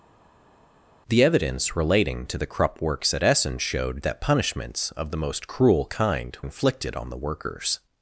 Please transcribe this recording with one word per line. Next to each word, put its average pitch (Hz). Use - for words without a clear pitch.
The 113
evidence 80
relating 78
to -
the 78
Krupp -
Works 78
at 71
Essen 85
showed 65
that -
punishments -
of 76
the 80
most 73
cruel 95
kind 73
inflicted -
on 117
the 127
workers. -